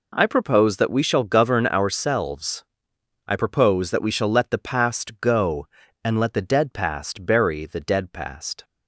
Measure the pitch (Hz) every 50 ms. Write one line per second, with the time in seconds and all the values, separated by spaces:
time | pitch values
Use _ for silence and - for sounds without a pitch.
0 | _ _ - - 185 220 - 269 - - 131 104 107 110 95 - 113 - 104 131
1 | 160 - - 143 120 95 - 113 117 117 127 117 117 - - 98 98 101 - -
2 | - 147 139 113 82 69 71 67 - - - - _ _ _ _ _ _ _ _
3 | _ _ _ _ _ - 101 98 95 - - 147 127 104 95 92 92 87 - -
4 | - 110 110 - 117 104 110 120 120 _ - 101 _ - 131 127 120 120 117 -
5 | - - 113 _ - 123 117 113 98 85 78 73 73 _ _ _ _ _ _ _
6 | _ 113 110 110 113 113 - 107 95 - 131 143 156 135 _ - 98 82 76 71
7 | 73 - - - 90 82 110 117 110 90 78 76 78 78 - 85 76 - 98 98
8 | 95 87 - 90 73 69 67 78 - - - - _ _ _ _ _